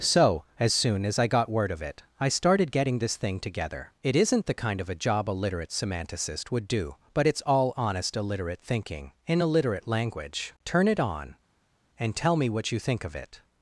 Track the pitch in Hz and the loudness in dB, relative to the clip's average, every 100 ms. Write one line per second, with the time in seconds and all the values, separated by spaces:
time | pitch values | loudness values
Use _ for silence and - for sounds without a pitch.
0 | - 180 139 80 - - 120 - 123 98 | 4 6 6 4 -6 0 2 2 2 2
1 | 101 104 120 123 110 110 101 82 76 - | 0 0 2 2 2 0 0 -2 -8 -10
2 | _ _ 135 - 175 196 165 135 135 123 | _ _ -2 2 4 4 2 2 0 0
3 | 113 - 107 95 104 90 80 71 - _ | -2 -2 -2 -2 -4 -6 -6 -8 -14 _
4 | 135 131 - 240 - - 113 95 87 87 | 0 2 4 2 0 -4 -2 -2 -4 -2
5 | 123 107 104 95 101 87 80 - 104 87 | 0 0 0 -2 -2 -2 -6 -4 -2 -4
6 | 82 - - 78 - 123 101 117 73 - | -6 -6 -6 -8 -4 -4 -2 -2 -2 -10
7 | _ - 151 - - 135 131 - 113 92 | _ 2 2 2 2 2 2 0 -2 0
8 | - 113 101 98 87 90 - 120 - 76 | -2 -4 -4 -4 -4 -6 -4 -4 -4 -10
9 | 69 _ - 170 165 160 135 95 - 113 | -12 _ -2 0 4 2 2 -2 -2 -2
10 | 117 - 73 - - _ - 175 202 214 | -2 -4 -8 -8 -10 _ 0 2 4 2
11 | 120 78 67 - _ _ _ _ _ _ | 0 -2 -8 -16 _ _ _ _ _ _
12 | 117 - 165 165 127 110 - 113 - 120 | -4 0 2 4 2 0 -2 -2 -2 -2
13 | 87 71 - - _ _ | -4 -10 -12 -20 _ _